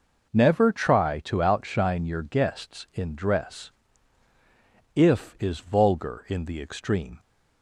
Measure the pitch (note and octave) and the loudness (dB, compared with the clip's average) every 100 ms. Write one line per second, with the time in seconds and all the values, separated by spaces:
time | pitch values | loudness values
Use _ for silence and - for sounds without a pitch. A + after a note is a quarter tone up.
0 | _ _ _ A2 B2+ E3 A3+ - - A#2+ | _ _ _ 4 4 4 2 2 2 2
1 | D#2+ D2+ - F#2 F2 G#2 - - F#2 F2 | 2 -4 -4 0 2 0 -2 -2 0 -2
2 | E2 E2 D2+ C3+ B2 - - - - - | -4 -6 -4 -2 -2 -4 -18 -20 -14 -10
3 | F2 D2+ G2 G2 - - - _ _ _ | -8 -4 -2 -2 -2 -18 -20 _ _ _
4 | _ _ _ _ _ _ _ _ _ - | _ _ _ _ _ _ _ _ _ 4
5 | E3 B2+ - _ F#2+ D#2+ F2 G2+ G#2+ E2+ | 4 4 -4 _ -6 -6 -2 4 4 2
6 | D#2 A#1 - F#2 E2 E2 C2+ - - G2+ | -6 -12 -8 -6 -6 -8 -10 -12 -4 -4
7 | B1+ D2+ _ _ _ _ | -4 -18 _ _ _ _